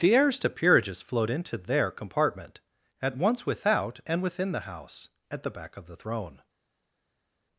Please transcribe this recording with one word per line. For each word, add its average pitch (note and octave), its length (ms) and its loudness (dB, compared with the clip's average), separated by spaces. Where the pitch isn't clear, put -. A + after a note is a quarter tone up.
The G3 140 6
heirs C4+ 240 4
to - 100 2
peerages C3+ 540 4
flowed A2+ 260 0
into C3 300 -4
their G#2 320 0
compartment, G2+ 680 -2
at C3 140 -2
once G#3+ 280 0
without C#3 600 0
and F3 160 -2
within F#3 300 -2
the A2+ 80 -2
House, E2 480 -12
at C#3 140 -8
the B2+ 80 -2
back E2+ 240 -12
of F2 120 -14
the E2+ 100 -14
throne. G2 480 -6